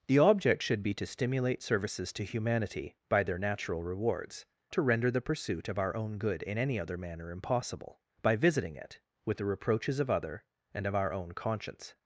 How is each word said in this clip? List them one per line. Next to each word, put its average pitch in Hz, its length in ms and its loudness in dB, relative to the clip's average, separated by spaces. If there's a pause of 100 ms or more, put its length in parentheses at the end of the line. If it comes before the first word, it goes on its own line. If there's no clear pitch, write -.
The 135 120 6
object 175 440 6
should 110 200 0
be 101 140 0
to - 100 -4
stimulate 127 560 0
services 98 520 -2
to 107 100 -6
humanity 110 720 -2 (140)
by 101 140 6
their 87 140 -2
natural 95 460 -4
rewards; 92 600 -4 (300)
to 185 80 2
render 120 280 4
the 120 120 0
pursuit - 460 -4
of 98 100 -2
our 95 180 0
own 107 220 -4
good 95 240 0
in 104 160 -4
any 131 200 0
other 87 200 -4
manner 85 320 -8
impossible, 95 720 -4 (220)
by 113 140 4
visiting 110 400 2
it - 240 -16 (240)
with 107 140 -2
the 104 80 -2
reproaches 107 520 0
of 135 120 -2
other 85 340 -2 (300)
and 98 120 -4
of 101 80 0
our 98 180 2
own 87 200 -6
conscience. - 600 -6 (120)